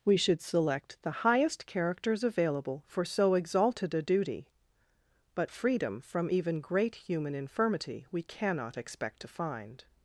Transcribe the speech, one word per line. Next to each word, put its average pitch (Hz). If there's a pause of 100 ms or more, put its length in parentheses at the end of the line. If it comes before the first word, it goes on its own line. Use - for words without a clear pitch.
We 202
should 175
select 156
the 160
highest 247
characters 196
available 147
for 180
so 190
exalted 185
a 160
duty, 165 (880)
but 170
freedom 160
from 170
even 170
great 196
human 151
infirmity 139
we 170
cannot 156
expect -
to -
find. 123 (200)